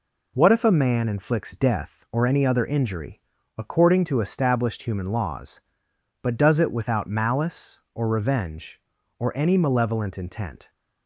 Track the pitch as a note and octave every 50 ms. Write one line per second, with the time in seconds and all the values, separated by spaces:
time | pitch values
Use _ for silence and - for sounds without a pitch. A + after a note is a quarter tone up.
0 | _ _ _ _ _ _ _ A#2+ D3+ G3 A3+ A3+ - A3+ F#3 D#3 C#3 B2+ A#2+ A#2
1 | A2+ A2+ G#2 G2+ - - B2 G#2+ - - - - - B2+ A2 D#2+ D2+ - - _
2 | _ _ - A#2 A#2+ B2 C#3 C#3+ C#3 C3 B2+ B2 A2+ - C#3+ D3 C3 G#2 F#2+ E2+
3 | D2+ A1 - _ _ _ _ _ _ _ _ - A2+ _ - D#3+ E3+ E3+ F3+ F#3
4 | F3+ - C#3 A#2+ G2+ - - - C3 B2+ B2+ A#2 A#2+ A2+ - - - A#2+ G#2+ G2+
5 | F#2 F#2 G#2+ A#2 G#2+ E2+ C#2+ A1+ B1+ - - - _ _ _ _ _ _ _ _
6 | _ _ _ _ - B2 A#2+ A#2 D3 D#3 D#3+ D3 E3+ - - A#2 A2 - A2+ G#2+
7 | - - G#2 A2 A2 A#2 B2+ C#3 D#3 E3+ - - - - - _ _ _ _ -
8 | A#2 A2 A2 A2 G#2 B2+ C#3 B2 F#2+ D#2+ D#2 D#2+ - - - _ _ _ _ _
9 | _ _ _ _ A#2 B2 - C3+ D3 E3+ F#3+ F#3 E3 C#3+ C3 A#2+ A#2 G#2 A2+ A2+
10 | G#2+ G2 - - F2+ F2 - - G#2 D#2+ B1 - - _ _ _ _ _ _ _
11 | _